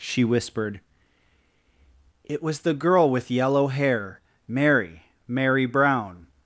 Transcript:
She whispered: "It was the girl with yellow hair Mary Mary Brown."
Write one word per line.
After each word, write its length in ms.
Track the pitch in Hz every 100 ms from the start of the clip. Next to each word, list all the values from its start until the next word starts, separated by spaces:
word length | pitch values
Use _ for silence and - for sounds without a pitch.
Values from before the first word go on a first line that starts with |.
She 200 | - -
whispered: 580 | 117 120 - - 107 101 _ _ _ _ _ _ _ _ _ _ _ _ _ _
"It 180 | - 147
was 200 | 160 147
the 120 | 170
girl 380 | 143 165 185 156
with 180 | 127 120
yellow 380 | 123 131 139 139
hair 520 | 131 139 117 98 90 _ _ -
Mary 560 | 123 147 135 90 80 _ _ -
Mary 400 | 127 135 131 127
Brown." 580 | 135 143 127 101 87 82 _